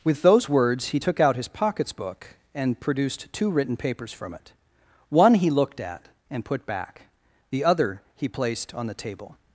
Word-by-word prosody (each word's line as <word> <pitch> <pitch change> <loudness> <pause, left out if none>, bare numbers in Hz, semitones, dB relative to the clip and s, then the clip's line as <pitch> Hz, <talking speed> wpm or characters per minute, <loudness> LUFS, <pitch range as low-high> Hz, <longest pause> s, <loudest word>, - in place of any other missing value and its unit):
"With 155 -2 +1
those 215 +7 +7
words 125 -3 +2
he 145 - -1
took 180 +5 -2
out 135 -3 +5
his 125 - -5
pockets 215 0 -2
book, - - -10 0.2
and 130 -4 -2
produced 140 -2 -3
two 210 -1 -1
written 140 -8 -1
papers 120 -4 -6
from - - -11
it. - - -18 0.6
One 180 +10 +8
he 180 -6 +3
looked 140 -2 0
at 85 - -10 0.2
and - - -7
put - - -5
back. - - -8 0.5
The 135 +1 -3
other 155 - +2
he 140 -1 -4
placed 115 -5 -4
on 120 -1 -6
the 105 - -8
table. 100 -4 -11
140 Hz, 190 wpm, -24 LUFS, 120-165 Hz, 0.6 s, One